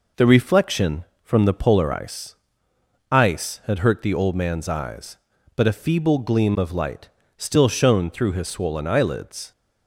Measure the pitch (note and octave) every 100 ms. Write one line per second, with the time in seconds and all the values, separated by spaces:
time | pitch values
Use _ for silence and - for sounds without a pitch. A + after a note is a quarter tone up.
0 | _ - B2 B2 - F#3+ F#3+ - F2+ D2+
1 | - _ _ A#2 G2+ F#2+ - G2+ D2+ G1+
2 | - - - _ _ _ _ _ _ _
3 | _ C3 A2 D#2 - - - F#2+ A2+ G#2
4 | G#2+ E2+ F#2+ F2+ F2 E2 D#2+ D#2 B1+ A1
5 | - - _ _ _ - A2 G#2+ - E3+
6 | D#3 D3 A2 A2+ G#2+ G2+ E2+ E2+ D2 -
7 | - _ _ _ - D3+ C3 - C3 G#2
8 | E2+ - A2+ F#2 E2+ - F2 D2+ D#2 B2+
9 | G#2 A#1+ G1+ - - _ _ _